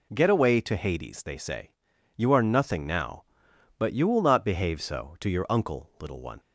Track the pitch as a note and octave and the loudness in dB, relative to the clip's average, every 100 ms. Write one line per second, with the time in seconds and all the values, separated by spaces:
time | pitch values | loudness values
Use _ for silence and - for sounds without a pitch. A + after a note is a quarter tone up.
0 | _ A2 F3+ G3 B2+ A#2+ - G2+ G2+ E2 | _ 0 4 6 6 4 2 -2 -2 -4
1 | - - - C#2 - A#1+ - _ _ _ | -6 -12 -12 -10 -8 -10 -10 _ _ _
2 | _ - A#2 C#3 A2 B2 - E2+ C#2+ E2+ | _ -2 4 4 4 2 0 -4 -2 -4
3 | B1+ - _ _ _ _ _ _ A2+ A#2+ | -4 -12 _ _ _ _ _ _ -4 0
4 | F3+ A#3+ E3 B2+ G#2+ F2 F2+ D#2+ - C2 | 0 2 4 2 2 0 -2 -2 -6 -8
5 | B1 D#2+ G#2 F2+ - A#2 - C#2 C#2 _ | -10 -6 -2 -2 0 -2 -2 -8 -10 _
6 | D2 B1+ B1 G#1+ _ | -14 -12 -12 -16 _